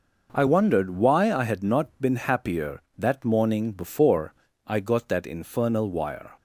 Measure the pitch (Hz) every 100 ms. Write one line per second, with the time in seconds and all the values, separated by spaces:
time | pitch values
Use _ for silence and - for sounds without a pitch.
0 | _ _ _ - 139 170 214 110 92 92
1 | 120 156 214 151 117 98 98 127 156 _
2 | 131 127 - 127 107 85 73 71 _ -
3 | 110 135 120 110 110 107 113 101 87 -
4 | 147 87 78 _ _ _ - 107 101 117
5 | - 90 90 82 - - 117 113 107 85
6 | 76 62 - -